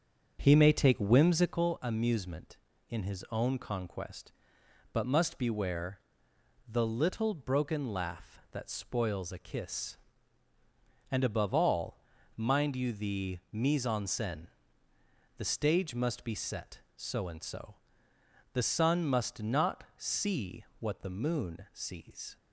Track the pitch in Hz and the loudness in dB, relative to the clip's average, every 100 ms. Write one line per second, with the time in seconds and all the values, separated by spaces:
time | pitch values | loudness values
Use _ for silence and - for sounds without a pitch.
0 | _ _ _ - 139 147 151 151 135 120 | _ _ _ 2 6 10 8 8 4 4
1 | 101 123 170 160 175 - 170 170 123 110 | 6 6 6 4 0 2 -2 -2 -2 0
2 | 117 117 90 80 - - _ _ _ 113 | 2 0 -2 -10 -12 -20 _ _ _ -4
3 | 95 95 - 110 123 131 - 98 90 - | -4 -6 -6 -2 0 -2 -4 -6 -6 -8
4 | 87 - - _ _ _ _ - - 117 | -10 -12 -18 _ _ _ _ -20 -6 -4
5 | 117 143 175 - 120 104 92 87 90 98 | 2 2 0 -2 -2 0 -2 -2 -4 -8
6 | _ _ _ _ _ _ - 113 113 113 | _ _ _ _ _ _ -4 0 0 2
7 | 170 - 220 170 127 139 151 151 131 98 | 0 0 -2 -2 0 0 0 -2 -2 -2
8 | 87 85 - - - 104 - - - 120 | -4 -6 -16 -20 -12 -12 -10 -12 -4 -2
9 | 113 98 87 90 - 127 90 - - - | 0 -2 -4 -10 -8 -8 -6 -8 -10 -14
10 | _ _ _ _ _ _ _ _ _ _ | _ _ _ _ _ _ _ _ _ _
11 | - 131 127 107 101 135 170 87 90 - | -2 2 2 2 2 4 4 2 -2 -10
12 | _ - - - 113 139 147 127 127 104 | _ -20 -16 -4 0 2 2 0 -2 -2
13 | 104 98 95 90 _ 107 135 147 117 107 | -2 -2 -2 -6 _ 0 0 2 0 -2
14 | 98 - 101 80 82 _ _ _ _ _ | -2 -4 -4 -6 -12 _ _ _ _ _
15 | _ _ _ - 110 - 147 170 175 120 | _ _ _ -8 -6 0 2 2 0 -2
16 | 123 - - 107 - 92 - - _ - | -2 -2 -6 -6 -6 -8 -10 -20 _ -14
17 | - 117 92 80 - - - - _ _ | -6 -4 -4 -8 -10 -10 -12 -18 _ _
18 | _ _ _ - _ 123 - - 165 175 | _ _ _ -20 _ -2 0 2 2 2
19 | 160 127 - - 107 135 175 - - _ | 2 0 0 -6 -2 2 0 -2 -18 _
20 | - - 208 175 92 - - - 110 101 | -6 -4 -2 -2 -4 -10 -16 -6 -6 -4
21 | 95 92 143 165 92 82 95 - - 85 | -6 -4 -2 -2 -4 -8 -14 -12 -10 -10
22 | - - - - _ | -14 -14 -16 -16 _